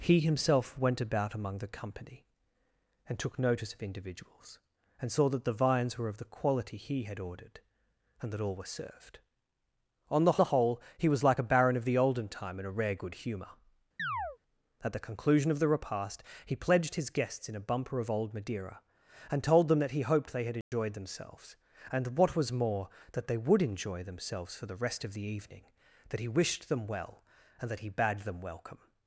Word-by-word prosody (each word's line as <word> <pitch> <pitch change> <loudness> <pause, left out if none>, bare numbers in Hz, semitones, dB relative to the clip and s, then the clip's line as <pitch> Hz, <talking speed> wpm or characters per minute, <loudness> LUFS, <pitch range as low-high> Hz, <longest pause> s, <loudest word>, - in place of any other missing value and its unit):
He 175 0 +7
himself 145 -4 +3
went 125 -1 +3
about 110 -2 -1
among 100 -2 -5
the - - -7
company, 100 0 -13 0.8
and - - -6
took - - -4
notice 120 -3 +1
of 120 -1 -13
individuals, 95 -3 -11 0.4
and 125 - -5
saw 140 +4 +5
that 135 -3 -2
the 120 - +1
viands 125 +1 +3
were 115 -2 -3
of 105 - -8
the 120 - -10
quality 125 -9 -1
he 130 +5 -4
had 105 -2 -9
ordered, 90 -2 -11 0.6
and 115 -3 -7
that 105 - -4
all 100 -3 -2
were 95 - -11
served. - - -11 0.9
On 150 +2 +4
the 175 +2 +7
the 185 -6 +5
whole, 120 -2 +4 0.2
he 170 - +4
was 145 -2 +3
like 135 -1 +7
a 135 - +1
baron 125 +1 +6
of 120 - -3
the 125 0 +2
olden 125 -3 +3
time 95 -2 -9
in 95 - -7
a 95 - -6
rare 105 -2 0
good 90 -2 -9
humour. 105 -1 -7 1.3
At - - -2
the - - -5
conclusion 150 +8 +3
of 150 - 0
the 160 - +4
repast, 100 -9 -1 0.2
he 135 - -3
pledged 170 +1 +3
his 160 -8 -2
guests - - -3
in 110 - -8
a 105 0 -10
bumper 130 +1 -1
of 120 0 -3
old 110 0 -1
Madeira; 105 -3 -7 0.5
and 140 -2 -1
told 165 +2 +7
them 160 -1 +6
that 140 -3 +1
he 145 0 0
hoped 150 0 +2
they 125 -2 -2
had 120 0 -4
enjoyed 115 -2 -3
themselves, 95 -3 -12 0.3
and 130 -1 -2
what 185 -1 +5
was 135 -6 +1
more, 110 -6 0 0.2
that - - -5
they 115 - 0
would 180 - +5
enjoy 95 - -2
themselves 90 -1 -7
for - - -10
the 95 - -10
rest 120 +2 -2
of 115 - -6
the 105 0 -8
evening; 105 0 -9 0.4
that - - -5
he 120 - -4
wished 170 +9 +2
them 125 -9 -1
well; 105 -3 -7 0.4
and 120 - -6
that 110 -2 -6
he 110 - -8
bade 105 0 +1
them 100 -3 -8
welcome. 95 +1 -12
120 Hz, 205 wpm, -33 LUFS, 105-135 Hz, 1.3 s, He